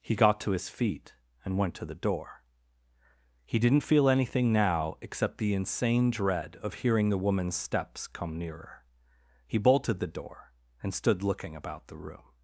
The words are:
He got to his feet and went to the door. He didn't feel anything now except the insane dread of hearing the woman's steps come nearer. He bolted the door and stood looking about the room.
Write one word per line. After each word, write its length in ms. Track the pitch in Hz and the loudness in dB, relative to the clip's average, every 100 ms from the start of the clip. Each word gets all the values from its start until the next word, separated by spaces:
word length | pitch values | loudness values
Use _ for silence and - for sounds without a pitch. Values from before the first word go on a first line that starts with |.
He 140 | - | -2
got 240 | 107 110 104 | 6 6 6
to 100 | - | 0
his 160 | 92 - | -2 -2
feet 460 | - 117 80 - _ _ _ | -2 -2 -2 -12 _ _ _
and 120 | 95 95 | -4 0
went 180 | 95 | 0
to 120 | - 82 | -2 -10
the 80 | |
door. 500 | 78 104 85 - - _ _ _ _ _ _ _ _ _ _ | -4 -2 -2 -6 -18 _ _ _ _ _ _ _ _ _ _
He 140 | _ 113 | _ 2
didn't 240 | 120 143 | 4 4
feel 260 | - 151 139 | 4 4 6
anything 440 | 131 127 131 120 | 4 2 0 2
now 440 | 110 101 85 80 - | 4 2 2 -2 -6
except 360 | - - 107 - | -12 -4 -4 -2
the 160 | 107 | -2
insane 560 | 98 92 - 120 120 123 | 0 -2 -2 0 2 2
dread 460 | 110 98 87 78 - | 0 0 -2 -4 -8
of 120 | 104 | -10
hearing 360 | - 120 110 104 | -2 0 2 2
the 80 | 98 | 2
woman's 380 | 101 98 90 - | 0 0 -2 -6
steps 520 | - 98 80 - - | -4 -4 -4 -14 -16
come 300 | - 85 80 | -8 -8 -6
nearer. 460 | 82 78 82 - _ _ _ _ _ _ _ | -8 -10 -14 -18 _ _ _ _ _ _ _
He 120 | 110 | 2
bolted 420 | 113 135 - 92 | 4 4 2 -2
the 60 | 87 | -4
door 460 | 80 73 - - _ _ _ | -6 -12 -16 -20 _ _ _
and 120 | 101 | -8
stood 280 | - - 92 | -2 0 2
looking 320 | 98 92 87 | 0 -4 -6
about 340 | 78 80 76 - | -10 -10 -12 -14
the 80 | 80 | -14
room. 340 | 82 76 - _ | -12 -14 -20 _